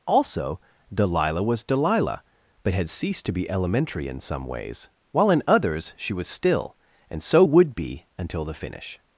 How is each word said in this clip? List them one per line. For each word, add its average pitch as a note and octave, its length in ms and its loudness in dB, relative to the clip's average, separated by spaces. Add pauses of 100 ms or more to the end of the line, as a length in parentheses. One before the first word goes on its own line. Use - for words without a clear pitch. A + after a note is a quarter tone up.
"Also F3 540 0 (340)
Delilah E2+ 500 2
was A#3 200 0
Delilah, C#3 600 0 (400)
but F#2+ 100 0
had F2 160 -2
ceased - 360 -2
to G#2+ 60 0
be F2+ 180 -2
elementary F#2 580 -2
in C2 120 -8
some C2+ 260 -4
ways, A#1+ 440 -8 (220)
while F#3+ 180 4
in E3 180 4
others A2 500 2
she - 160 -6
was F2+ 140 -4
still, - 480 0 (340)
and D#2+ 120 -6
so E3 220 6
would E3 340 6
be C#2 320 -6 (100)
until E2 280 -4
the D2+ 100 -8
finish. - 440 -12 (180)